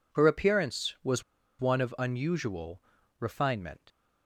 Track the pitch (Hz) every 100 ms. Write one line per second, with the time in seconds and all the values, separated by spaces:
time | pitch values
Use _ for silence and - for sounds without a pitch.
0 | _ - 151 147 196 208 143 - - -
1 | 135 123 - _ _ _ 127 131 127 -
2 | 127 123 151 170 113 90 82 87 _ _
3 | _ _ 113 - 139 117 90 - - _
4 | _ _